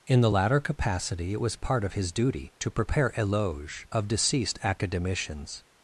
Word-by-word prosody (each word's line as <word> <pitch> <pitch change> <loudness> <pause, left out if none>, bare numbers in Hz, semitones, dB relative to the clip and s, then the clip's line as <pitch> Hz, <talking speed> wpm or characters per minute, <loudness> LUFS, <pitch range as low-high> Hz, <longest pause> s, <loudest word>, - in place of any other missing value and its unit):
In 125 -2 +7
the 115 -2 +6
latter 105 +8 +4
capacity 95 - -2
it 105 - -4
was 115 -1 -1
part 130 -6 -1
of 95 - -5
his 95 -4 -3
duty 115 - -1
to - - -2
prepare 140 -6 +1
éloges 100 -9 -2
of 110 -3 -1
deceased 105 -5 +2
Academicians. 90 -6 -3
100 Hz, 165 wpm, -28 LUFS, 90-115 Hz, -, In